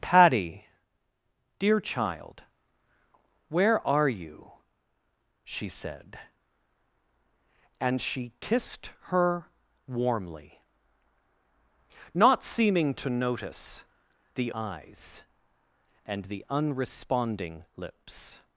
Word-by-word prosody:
"Patty, 130 - +7 0.9
dear 215 +2 +5
child, - - -4 1.1
where 200 +8 +4
are 145 +1 +5
you?" 85 -10 -9 0.9
she - - -6
said. - - -9 1.6
And 125 0 +1
she 120 -3 -3
kissed 240 +2 -2
her 175 -2 +2 0.4
warmly, 105 - -3 1.5
not 240 +10 +7
seeming 185 -11 +3
to 135 - -4
notice 125 -4 -3 0.5
the 125 -2 -1
eyes 105 -10 -5 0.8
and 100 -2 -5
the 100 0 -8
unresponding 125 - -2
lips. - - -10
125 Hz, 75 wpm, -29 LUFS, -, 1.6 s, Patty